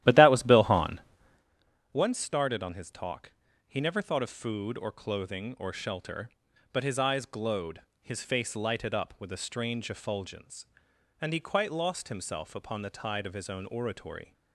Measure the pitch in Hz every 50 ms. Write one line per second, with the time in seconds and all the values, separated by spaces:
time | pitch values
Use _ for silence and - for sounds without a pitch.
0 | - 127 127 156 151 147 131 120 - 120 123 113 107 - 104 87 76 - - -
1 | - _ _ _ _ _ _ _ _ _ _ _ _ _ _ _ _ _ - 131
2 | 175 233 247 - - - - 147 143 135 120 101 95 90 87 98 87 - - -
3 | 92 90 73 - - - _ _ _ _ _ _ _ _ - 135 143 165 175 214
4 | 196 - 165 139 123 - - - - 120 107 104 101 107 117 - - 107 - -
5 | - 110 104 101 95 90 101 92 101 120 127 - 95 92 87 - - 113 98 90
6 | - - 85 - 107 - _ _ _ _ _ _ _ _ - 131 127 139 127 131
7 | 131 135 135 135 120 - - 110 110 113 107 98 85 82 78 - - _ _ _
8 | _ - 123 - - - 131 123 113 - - 110 104 110 117 113 - 110 104 104
9 | 87 - - _ 101 87 92 - - - - 120 117 117 117 117 107 - 101 -
10 | - 113 104 98 95 - - 78 - - - - - _ _ _ _ _ _ _
11 | _ _ _ _ 160 156 160 160 - - - 196 214 202 151 160 170 180 175 -
12 | - - 117 95 - - 95 80 78 - - 104 - - 110 104 101 101 - -
13 | - 110 104 104 101 98 87 104 92 - 98 95 95 - 117 117 123 113 95 -
14 | - - 80 82 - - _ _ _ _